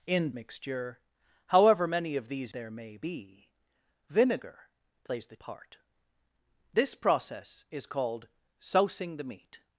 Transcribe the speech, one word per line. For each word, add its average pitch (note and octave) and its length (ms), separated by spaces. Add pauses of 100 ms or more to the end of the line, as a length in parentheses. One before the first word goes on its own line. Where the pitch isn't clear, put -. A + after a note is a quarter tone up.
In F3 260
mixture, B2 640 (480)
however F#3 400
many E3+ 300
of A2+ 100
these C3 260
there A#2 220
may A2 280
be, G2+ 540 (560)
vinegar G#3+ 520 (440)
plays A#2+ 220
the A2 120
part. - 400 (960)
This C4+ 220
process - 760
is C#3+ 160
called A#2 420 (300)
sousing F3+ 580
the C#3+ 60
meat.' - 420 (140)